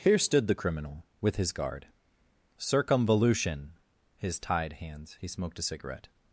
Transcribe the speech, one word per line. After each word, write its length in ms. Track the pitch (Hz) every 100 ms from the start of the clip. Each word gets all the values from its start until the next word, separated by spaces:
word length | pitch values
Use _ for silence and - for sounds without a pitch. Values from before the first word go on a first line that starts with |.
Here 140 | 196 208
stood 300 | - 147 104
the 80 |
criminal 500 | 98 90 78 73 76 - _
with 140 | 104
his 160 | 101 90
guard. 340 | - 69 69 - _ _ _ _ _ _ _
Circumvolution 1160 | - 139 135 131 110 110 120 110 92 73 73 - _ _ _ _
his 220 | 98 82
tied 360 | - 87 78
hands 420 | 71 80 76 76 -
he 60 | 90
smoked 320 | - 87 -
a 40 |
cigarette. 440 | - 76 67 65 - _ _